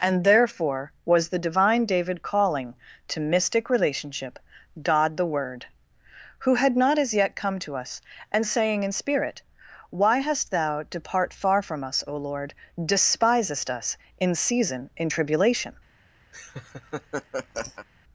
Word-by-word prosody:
And 185 -1 +2
therefore 175 - +4
was 170 -1 +4
the 180 - -1
Divine 190 +7 +3
David 180 -4 -1
calling 155 -13 0 0.4
to - - -3
Mystic 180 +9 +1
relationship 145 - -1 0.4
God 155 0 +2
the 180 +2 0
Word 135 -5 -5 0.7
Who 260 -1 +3
had 255 +1 +3
not 260 +4 +4
as 275 -6 +1
yet 200 -2 +2
come 195 -1 -3
to 150 -6 -8
us 130 0 -8 0.3
and 215 +2 +2
saying 220 -2 +1
in 195 0 -2
spirit, 280 +6 -2 0.5
Why 205 +6 +4
hast 285 +1 -1
Thou 150 -2 -1
depart 180 +2 -3
far 195 +1 +2
from 155 -8 -7
us, 130 0 -1
O 145 - -6
Lord, 145 0 -7 0.3
despisest 200 - +3
us 125 -2 -3 0.2
in 180 -1 +2
season 165 - 0
in 165 -1 -2
tribulation? 160 +10 +1
180 Hz, 130 wpm, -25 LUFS, 150-220 Hz, 0.7 s, therefore